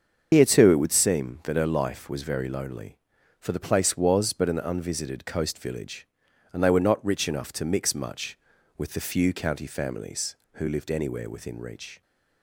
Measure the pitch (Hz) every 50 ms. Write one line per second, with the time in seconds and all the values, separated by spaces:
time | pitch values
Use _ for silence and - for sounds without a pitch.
0 | _ _ _ _ _ _ 160 156 135 - - - 113 95 82 73 73 76 - -
1 | - 104 90 76 67 62 64 78 _ 80 76 82 80 80 80 76 67 64 67 -
2 | - - 71 69 69 73 71 65 65 65 65 67 67 67 62 57 53 50 - _
3 | _ _ _ _ _ _ _ _ - - 87 87 - - 110 98 92 - - -
4 | 90 90 92 101 107 104 - - 92 85 82 80 - 85 90 90 80 87 82 78
5 | 78 65 67 64 - - - 87 80 76 - - - 64 62 57 50 50 - -
6 | - _ _ _ _ _ _ _ _ _ - 87 92 92 90 92 90 104 107 -
7 | - 98 98 - - 87 76 69 64 - - - - 80 95 95 - - - 73
8 | 65 60 - - - - - _ _ _ _ _ _ _ _ - 76 - - 82
9 | - - - 92 90 92 92 - - 82 73 - - - - 80 71 65 60 52
10 | 52 50 - - - - - _ _ _ _ - 80 76 73 73 - - 78 78
11 | 76 65 62 58 58 55 55 - - - 57 57 60 60 55 - - - - _
12 | _ _ _ _ _ _ _ _